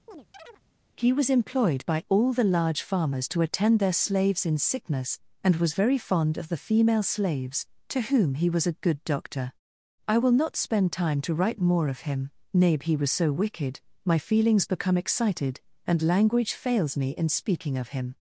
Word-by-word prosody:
He 245 +1 +3
was 275 +1 +1
employed 240 - +1
by 160 -1 -2
all 220 +6 +3
the 245 -2 +1
large 165 -5 +1
farmers 145 -9 -2
to 170 - -1
attend 210 +7 +3
their 195 -2 +2
slaves 195 +1 +1
in 155 -2 0
sickness, 145 - -2 0.2
and 185 -3 +4
was 170 -2 0
very 230 - +2
fond 165 -9 -1
of 165 - -7
the 170 - -3
female 220 +5 +2
slaves, 145 -11 -2 0.2
to 265 - -1
whom 220 - +1
he 170 +5 +1
was 170 -2 +1
a 175 - 0
good 160 -3 -2
doctor. 135 -3 -4 0.5
I 220 +2 +3
will 255 +1 +3
not 295 +6 +2
spend 195 -6 0
time 155 -5 -1
to 165 - -2
write 200 +7 0
more 175 -4 +2
of 135 -1 -6
him; 140 -3 -4 0.2
nay 180 -3 +4
he 160 +1 0
was 145 -2 0
so 160 -5 +1
wicked, 150 -7 -3 0.2
my 170 -3 +3
feelings 220 +2 +3
become 185 0 0
excited, 175 - -1 0.3
and 170 -2 +1
language 215 +7 +3
fails 210 - -1
me 135 -1 -1
in 160 +3 -2
speaking 160 - -1
of 125 -1 -6
him. 130 -2 -6
175 Hz, 185 wpm, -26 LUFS, 150-215 Hz, 0.5 s, and